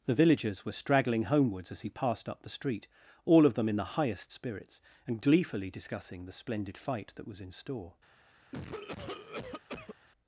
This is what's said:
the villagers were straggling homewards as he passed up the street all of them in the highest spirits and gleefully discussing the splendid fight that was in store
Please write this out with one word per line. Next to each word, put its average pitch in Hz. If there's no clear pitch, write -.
the 127
villagers 135
were 104
straggling 120
homewards 101
as 95
he 107
passed -
up -
the -
street -
all 160
of 131
them 110
in 107
the 101
highest 127
spirits -
and 113
gleefully 135
discussing 95
the 92
splendid 104
fight 113
that -
was 98
in 92
store 98